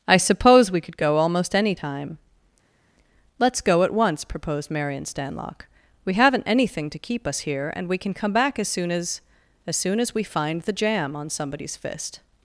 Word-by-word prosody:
"I 185 - +9
suppose 220 +5 +7
we 175 -2 0
could 170 +1 -16
go 150 -1 +2
almost 175 +4 +1
any 200 -1 +3
time." 145 -2 -8 1.2
"Let's 250 +1 +2
go 185 -3 +4
at 185 - 0
once," 215 -9 +1
proposed 150 -3 -7
Marion 145 -2 -5
Stanlock. 140 -1 -9 0.4
"We 190 - -2
haven't 250 +1 +5
anything 205 -10 +1
to 155 - -12
keep 240 0 -7
us 140 0 -2
here 145 +1 -4
and 180 - -7
we 185 0 -1
can 195 0 -6
come 210 +1 -4
back 260 +1 +2
as 205 - -1
soon 175 -2 -2
as 175 0 -3 0.4
as 170 - -1
soon 190 +3 0
as 240 -1 -1
we 220 0 -1
find 160 -2 -4
the 215 - -3
jam 200 -9 -1
on 150 +1 -9
somebody's 145 -1 -6
fist." - - -8
175 Hz, 195 wpm, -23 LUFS, 150-215 Hz, 1.2 s, I